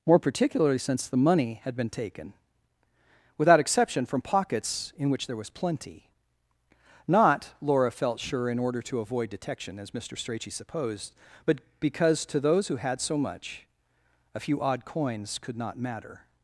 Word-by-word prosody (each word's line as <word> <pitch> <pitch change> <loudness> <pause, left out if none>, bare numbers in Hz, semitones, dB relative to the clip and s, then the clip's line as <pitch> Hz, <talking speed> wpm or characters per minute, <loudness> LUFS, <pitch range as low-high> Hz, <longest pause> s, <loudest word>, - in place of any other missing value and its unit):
More 170 +2 +9
particularly 160 - +2
since 130 +1 -2
the 130 - -2
money 130 -6 +4
had 130 -2 -6
been 120 -3 -2
taken, 110 - -9 1.0
without 165 +1 +9
exception, 150 - +2
from 135 -3 -1
pockets 190 - -1
in 140 -1 0
which 135 0 -2
there 130 - -6
was 110 -2 -9
plenty. 175 -5 -6 1.0
Not, - - +5
Laura 135 -4 +3
felt 115 0 -2
sure, 120 -3 -2
in 120 - -2
order 125 0 -1
to 125 +1 -5
avoid 115 +1 -3
detection, 95 -1 -9
as 100 -2 -13
Mister - - -8
Strachey - - -6
supposed, 110 -3 -6 0.3
but 160 -4 +3 0.2
because 160 +1 +2
to 145 - -1
those 165 +8 +3
who - - -2
had 130 -2 -3
so 155 - 0
much 140 - -5 0.7
a - - -7
few 145 -1 -2
odd 130 -4 -1
coins 115 -10 -4
could 125 -3 -10
not 115 0 -6
matter. 120 -4 -8
130 Hz, 165 wpm, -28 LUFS, 120-150 Hz, 1.0 s, More